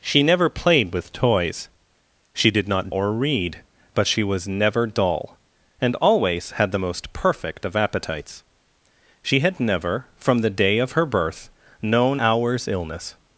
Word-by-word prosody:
She 145 - +4
never 170 +2 +4
played 150 - +3
with 90 -2 -6
toys - - 0 0.6
she 115 - +4
did 105 -2 0
not 95 -2 -2
or 100 +2 -1
read 115 - -1 0.3
but - - +2
she 110 - +2
was 100 -2 -3
never 105 +4 +1
dull, 100 -4 -2 0.4
and - - +1
always 85 +1 +2
had 105 -4 +1
the 100 - -1
most 90 -2 -6
perfect - - -2
of - - -4
appetites. - - -3 0.8
She 135 0 +2
had 180 -2 0
never, 110 0 -1
from 130 -3 +2
the 110 -1 +1
day 100 +3 +3
of 125 +1 -1
her 165 +1 +3
birth, 85 - -3 0.3
known 120 +5 +2
hour's 120 +1 +1
illness. 85 -3 -6
110 Hz, 155 wpm, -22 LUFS, 95-130 Hz, 0.8 s, She